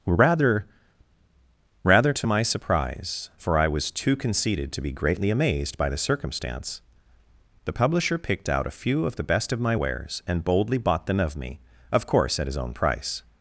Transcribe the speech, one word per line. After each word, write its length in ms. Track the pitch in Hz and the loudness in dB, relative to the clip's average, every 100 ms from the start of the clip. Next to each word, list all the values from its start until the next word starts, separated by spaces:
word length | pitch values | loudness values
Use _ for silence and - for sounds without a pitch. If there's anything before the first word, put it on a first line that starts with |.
Rather 600 | - 87 139 170 135 104 - _ _ _ _ _ _ _ _ _ _ _ | 2 6 6 6 4 2 -2 _ _ _ _ _ _ _ _ _ _ _
rather 300 | 92 98 143 | 6 6 6
to 140 | 135 | 0
my 180 | 117 107 | 0 0
surprise 840 | 113 - - 85 65 - - - - _ | 0 -4 0 0 0 -8 -10 -12 -14 _
(for 200 | - 80 | 0 2
I 100 | 78 | 2
was 240 | 76 - | 0 -4
too 240 | - - | -4 -2
conceited 560 | 135 123 104 - 90 69 | 0 -2 -2 -2 -2 -4
to 80 | - | -6
be 100 | 71 | -6
greatly 380 | 65 73 87 98 | -2 0 2 0
amazed 480 | 110 156 73 71 - | 2 0 0 -4 -2
by 120 | 73 | -2
the 80 | 69 | 0
circumstance), 840 | - 139 67 - 64 64 - - _ _ _ _ _ _ _ _ | -2 -2 -4 -8 -8 -8 -10 -14 _ _ _ _ _ _ _ _
the 80 | - | -8
publisher 440 | - 151 175 - 165 | 0 2 2 -2 -4
picked 320 | - 95 - | -2 -4 -2
out 180 | 67 67 | -2 -2
a 40 | |
few 340 | - 123 143 | -6 -4 -2
of 100 | 160 | -2
the 80 | - | -4
best 300 | 80 90 - | -2 0 0
of 80 | 117 | -2
my 140 | 117 | -2
wares, 480 | 113 69 62 67 - - | 0 -2 -4 -8 -10 -2
and 180 | 87 | -2
boldly 320 | 82 92 107 127 | 2 2 2 0
bought 300 | 101 85 - | 0 0 0
them 120 | 98 | 0
of 160 | 80 | 0
me 240 | 73 62 67 - - - | -4 -10 -12 -18 -20 -2
of 160 | 120 | -2
course, 320 | - 127 65 - | 2 2 2 -2
at 100 | 69 | -4
his 100 | 69 | -4
own 160 | 60 | -6
price. 500 | - 73 58 - - - _ | -2 -2 -2 -6 -12 -14 _